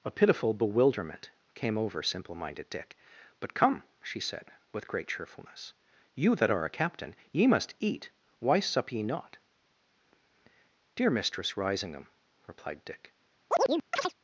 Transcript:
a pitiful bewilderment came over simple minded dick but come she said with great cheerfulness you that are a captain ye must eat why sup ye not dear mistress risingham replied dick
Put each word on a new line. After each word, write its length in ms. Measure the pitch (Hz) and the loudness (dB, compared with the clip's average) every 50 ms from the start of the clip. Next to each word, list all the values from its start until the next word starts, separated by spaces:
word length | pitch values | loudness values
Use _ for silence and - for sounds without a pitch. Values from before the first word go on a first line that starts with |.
| _ | _
a 80 | - | -10
pitiful 440 | - - 208 208 175 - - 113 110 | 4 4 6 6 6 4 2 0 2
bewilderment 760 | 101 117 104 101 117 127 139 120 107 87 78 82 - - - _ _ _ _ _ | 2 0 2 6 6 6 6 6 2 -6 -8 -10 -14 -18 -20 _ _ _ _ _
came 220 | - - 117 107 | -6 -4 -2 0
over 260 | 107 110 104 - 80 | 0 -2 -2 -4 -4
simple 320 | - - - 92 - - 85 | -4 -4 -6 -6 -10 -10 -10
minded 360 | 85 82 76 71 - 73 _ | -8 -8 -8 -8 -10 -12 _
dick 260 | - 76 - _ - _ _ - - - - - _ _ | -10 -10 -10 _ -20 _ _ -20 -20 -20 -20 -20 _ _
but 140 | - - | -12 -8
come 300 | _ - - 269 269 - - _ _ _ | _ 4 4 4 4 -2 -10 _ _ _
she 180 | - - - 104 | -14 -10 -8 -8
said 260 | - - - - - - - _ _ _ | -8 -8 -8 -10 -14 -16 -20 _ _ _
with 160 | - 107 - - | -10 -10 -8 -4
great 200 | - 90 - - | -6 -6 -4 -6
cheerfulness 680 | - - 85 - - - - - - - - - _ _ _ _ _ _ _ _ _ | -8 -8 -8 -12 -14 -20 -20 -20 -18 -16 -18 -18 _ _ _ _ _ _ _ _ _
you 200 | 127 143 151 147 | 2 2 2 4
that 140 | 120 113 104 | 4 4 2
are 140 | 104 87 80 | 4 2 0
a 60 | - | -4
captain 440 | - - 156 170 - - - - - _ - _ | -2 -2 -4 -4 -4 -10 -14 -14 -14 _ -20 _
ye 140 | - 147 220 | 2 4 6
must 280 | 269 190 110 - - - _ | 6 6 4 2 -4 -8 _
eat 300 | 220 208 165 - - - _ _ _ _ _ _ | -4 -4 -4 -4 -10 -18 _ _ _ _ _ _
why 220 | 113 123 151 196 | 0 2 2 2
sup 320 | 190 - - 135 - - | 2 0 -2 -2 -2 -2
ye 100 | 127 110 | -6 -4
not 340 | 107 107 139 - - - - - _ _ _ _ _ _ _ _ _ _ _ _ _ _ _ _ _ _ _ _ _ - _ _ _ _ _ _ _ _ _ | -2 -4 -4 -6 -8 -14 -20 -20 _ _ _ _ _ _ _ _ _ _ _ _ _ _ _ _ _ _ _ _ _ -20 _ _ _ _ _ _ _ _ _
dear 140 | - - 220 | 0 2 2
mistress 460 | 135 107 95 - - - - - - 101 | 2 2 0 -2 -4 -4 -6 -6 -4 -2
risingham 500 | 98 95 98 95 101 87 76 69 - _ _ _ _ _ _ _ _ | -2 -2 -2 -2 -4 -8 -10 -14 -16 _ _ _ _ _ _ _ _
replied 400 | - - - - - 76 73 _ | -20 -20 -12 -10 -10 -10 -10 _
dick 260 | - - - - - _ _ _ _ _ _ _ _ - - - - 294 330 - _ - - 523 359 - _ | -16 -16 -16 -18 -20 _ _ _ _ _ _ _ _ 2 2 4 2 2 -2 -4 _ -8 -4 -4 -6 -6 _